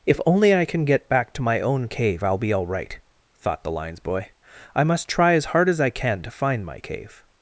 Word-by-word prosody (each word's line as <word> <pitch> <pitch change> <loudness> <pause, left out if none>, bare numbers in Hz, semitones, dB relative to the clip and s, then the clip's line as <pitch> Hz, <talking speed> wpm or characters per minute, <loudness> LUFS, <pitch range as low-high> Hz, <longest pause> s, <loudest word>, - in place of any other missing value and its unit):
"If 145 - +3
only 195 +4 +6
I 175 -2 +3
can 160 -1 -2
get 140 -2 +1
back 130 -2 +1
to 140 - -7
my 115 -2 +1
own 130 -2 -1
cave 105 -5 -2
I'll 95 -1 +1
be 110 +2 -1
all 95 -3 -1
right," 95 0 -6 0.4
thought - - -4
the 75 - -6
lions 80 +2 -8
boy. 95 -2 -5 0.5
"I 140 - +4
must 170 +2 0
try 175 -1 +4
as 155 -3 +3
hard 175 +2 +3
as 170 -4 +1
I 135 - +3
can 120 -6 -3
to 115 - -11
find 130 -5 -2
my 85 - -13
cave. - - -13
130 Hz, 245 wpm, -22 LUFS, 100-165 Hz, 0.5 s, only